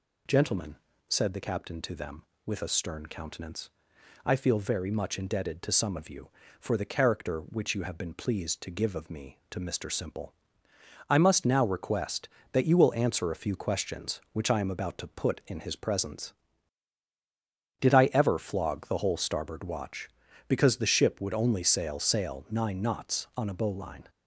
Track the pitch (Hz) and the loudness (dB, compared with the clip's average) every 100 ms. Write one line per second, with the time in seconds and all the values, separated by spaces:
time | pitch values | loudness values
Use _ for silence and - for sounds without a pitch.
0 | _ _ - 135 147 95 76 73 _ _ | _ _ 2 4 4 0 -4 -14 _ _
1 | _ - 107 95 - 92 - 85 - 82 | _ -2 0 -2 -4 -6 -6 -10 -8 -8
2 | 73 73 _ _ - 104 82 - 92 78 | -8 -10 _ _ -6 -6 -2 -2 -2 -8
3 | 76 - 80 - 80 78 - _ _ _ | -10 -10 -10 -10 -10 -10 -14 _ _ _
4 | - - - 135 131 110 95 104 95 107 | -20 -8 -2 2 2 0 0 -2 0 -2
5 | 98 - 95 101 85 85 - 98 110 85 | -2 -4 -2 -2 -4 -6 0 2 2 -4
6 | - 67 - _ - - - 113 101 - | -8 -14 -16 _ -20 -14 -2 -2 0 2
7 | 131 107 - 80 82 110 104 101 87 87 | 2 2 -2 -4 -4 -6 -4 -4 -4 -6
8 | 85 82 - 104 82 - - 87 110 90 | -8 -4 -2 -2 -2 -6 -6 -2 -2 -2
9 | - 78 69 - _ 90 87 - 78 - | -8 -10 -10 -18 _ -6 -4 -6 -4 -6
10 | 82 76 71 _ _ _ _ _ - - | -6 -10 -12 _ _ _ _ _ -20 -20
11 | - 143 180 185 120 135 113 90 - 104 | 2 6 6 6 2 2 2 0 -2 -2
12 | 78 - - - _ 131 139 175 151 113 | -2 -6 -10 -20 _ 0 4 6 6 6
13 | 120 - 87 80 104 95 - 98 - - | 2 2 -2 -2 -2 -2 -2 -2 -4 -8
14 | - - _ 107 - 110 98 92 92 - | -8 -10 _ -4 2 2 0 -2 -6 -6
15 | 87 - 131 - - 82 82 - - 98 | -12 -2 -2 -2 -8 -8 -8 -6 -2 -2
16 | - - - _ _ _ _ _ _ _ | -2 -8 -14 _ _ _ _ _ _ _
17 | _ _ _ _ _ _ _ _ 135 135 | _ _ _ _ _ _ _ _ 6 8
18 | 131 135 143 82 - 98 80 73 - 90 | 8 4 4 2 -2 -2 0 -2 -4 0
19 | 98 85 - 80 78 78 87 78 67 - | 0 0 -2 -2 -4 -8 -6 -8 -8 -12
20 | - _ _ - _ 135 139 - 113 - | -14 _ _ -20 _ 4 4 4 0 4
21 | 127 - 98 107 120 104 87 - 80 73 | 4 2 -4 0 2 2 2 2 0 -2
22 | - 110 87 69 - 110 113 92 110 110 | 0 0 -2 -6 -4 -2 0 0 -2 -2
23 | - - - - 104 92 107 95 - - | -4 -8 -6 -6 -6 -2 -2 -2 -10 -14
24 | - _ | -20 _